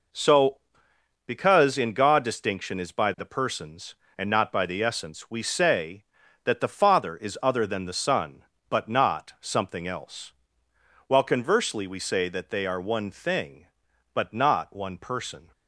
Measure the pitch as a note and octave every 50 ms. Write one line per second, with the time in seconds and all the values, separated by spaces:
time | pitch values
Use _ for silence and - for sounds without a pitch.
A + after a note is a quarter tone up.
0 | _ _ _ - - - D3 C#3+ C3+ C3+ - _ _ _ _ _ _ _ _ _
1 | _ _ _ _ _ - A#2+ - - F#3+ G3 F3 D3 C3+ B2 C#3 A#2+ A2+ G2 C3
2 | C3 C#3+ D3+ D3 B2+ A#2 - - - A2+ G2 F#2 - - G2+ F#2 F2+ F2 - -
3 | G#2+ G2+ F#2 - - _ - C#3 C3 A#2+ - - E2 D#2 D#2+ F2 - - - _
4 | _ _ _ - G2 G2+ G#2+ A2 G#2+ - - G#2 F#2 F2 F2+ G2 A2 A#2 A#2+ -
5 | - D#2+ D2+ - - _ A2+ A2+ - - - - F3+ E3 C3 F#2+ D#2+ D#2+ F#2 G2+
6 | _ _ _ _ _ _ _ _ _ B2 A#2+ - - A#2 - - G3+ G3+ F#3+ E3
7 | A#2+ E2+ E2 - G#2+ G#2 - - - C3 B2+ B2 A2 F#2+ G2+ F#2+ F#2 F2+ F2+ -
8 | - C#3+ C3+ A2+ E2 D2 C2+ C2 _ _ _ _ _ _ B2 A2+ - - A2+ C3
9 | C3+ G#2 D#2+ D#2 - - - _ - - - A#2+ G2+ - - F2+ E2+ F2+ F#2 D#2
10 | C2+ _ - - - - _ _ _ _ _ _ _ _ _ _ _ _ _ _
11 | _ _ C3 C3+ C3 - D3 B2 A#2 C#3+ G3 A#3 A3 - - A2 G2 F2+ F#2+ F#2
12 | - - A2+ F#2+ F2+ F2+ F2+ F#2 F2+ _ A2 G2+ F#2+ F#2 F#2 F#2 F2+ G2+ A2+ A2
13 | G#2 G2 - - - E3+ F#3 D#3+ F2 C#2+ C2+ C2 - _ _ _ _ _ _ _
14 | _ _ _ A#2+ G#2 - - A2+ C3+ D3 B2 E2+ D#2+ _ - G2 G2 F#2+ F#2 F2
15 | - - B2+ A#2+ - - - C#2+ - F2 _ _ _